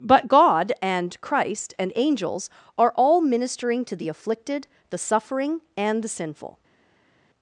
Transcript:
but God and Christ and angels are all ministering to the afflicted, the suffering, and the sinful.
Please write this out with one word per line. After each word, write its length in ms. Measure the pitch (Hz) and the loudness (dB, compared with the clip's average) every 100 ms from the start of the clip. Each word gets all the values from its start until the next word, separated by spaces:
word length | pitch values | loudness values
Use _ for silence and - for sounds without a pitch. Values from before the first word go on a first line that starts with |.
but 260 | 240 262 247 | 6 4 6
God 460 | 277 330 165 196 - | 6 6 4 0 -4
and 380 | 190 185 175 - | -2 -2 -4 -8
Christ 520 | - 277 - 214 - - | -2 -2 0 -4 -10 -6
and 160 | 185 | -4
angels 540 | - 285 254 170 135 - - - - | 0 0 0 -2 -6 -10 -18 -12 0
are 140 | 240 | 2
all 260 | 240 262 349 | 4 4 4
ministering 640 | 311 233 247 - 240 240 | 2 0 -2 -4 -2 -2
to 100 | 240 | -4
the 140 | 175 160 | -6 -8
afflicted, 580 | 151 214 226 - 285 269 _ _ | -8 -6 -6 -4 -8 -8 _ _
the 80 | 180 | -10
suffering, 640 | - 214 - 262 277 320 _ - | -2 -2 -2 -4 -4 -6 _ -6
and 260 | 208 220 | -2 -2
the 40 | 220 | -6
sinful. 500 | - 160 147 - - _ _ _ _ _ _ _ _ | -8 -10 -10 -16 -18 _ _ _ _ _ _ _ _